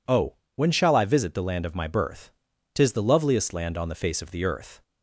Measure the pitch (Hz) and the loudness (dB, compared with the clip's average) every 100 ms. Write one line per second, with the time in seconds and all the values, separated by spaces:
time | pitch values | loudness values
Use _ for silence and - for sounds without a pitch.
0 | - 127 69 _ _ - 160 160 175 139 | 2 0 0 _ _ -2 0 2 4 4
1 | 104 143 92 98 92 90 85 82 78 101 | 4 2 0 -4 -2 -2 -4 -4 -2 -2
2 | 78 - - _ _ _ _ - 135 117 | -2 -8 -20 _ _ _ _ 2 2 2
3 | 104 156 147 120 - 87 85 85 85 80 | 2 2 4 0 -2 -4 -4 -4 -6 -4
4 | 92 82 - 87 90 65 - - _ _ | -4 -4 -8 -4 -4 -4 -10 -20 _ _